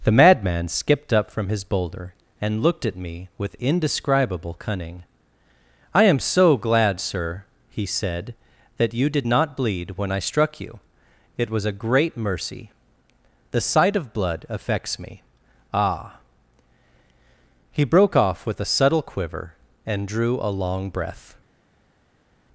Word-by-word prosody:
The - - +4
madman 100 - +7
skipped 145 - 0
up 105 -1 +3
from 105 -3 -5
his 105 -2 -2
boulder, 90 -2 -5 0.3
and 105 +2 -2
looked 165 -7 +2
at 95 -4 -4
me 90 0 -10
with 100 -1 -5
indescribable 135 - 0
cunning. 90 -4 -7 0.9
"I 215 +4 +7
am 185 -9 +6
so 170 +1 +5
glad, 110 -4 +2
sir," 90 -1 -4 0.3
he 105 - -5
said, 95 +3 -3 0.4
"that 115 -1 0
you 135 +5 +1
did 140 -5 -1
not 140 +4 +2
bleed 95 -7 -3
when 100 0 -3
I 95 0 -1
struck 150 +8 0
you; - - -12 0.6
it 120 - -1
was 110 -2 -2
a 105 +1 -4
great 135 +8 +2
mercy. 105 -7 -5 0.8
The - - +1
sight 200 +3 +4
of 135 - -6
blood 90 -6 -3
affects - - -4
me - - -15 0.5
ah!" - - -1 1.5
he 150 - +2
broke 180 +8 +5
off 95 -4 +3
with - - -4
a - - -3
subtle 150 +3 +4
quiver 95 - -8 0.3
and 100 -2 -3
drew 115 +4 -1
a - - -3
long 95 -1 -3
breath. - - -8
110 Hz, 145 wpm, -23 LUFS, 95-135 Hz, 1.5 s, madman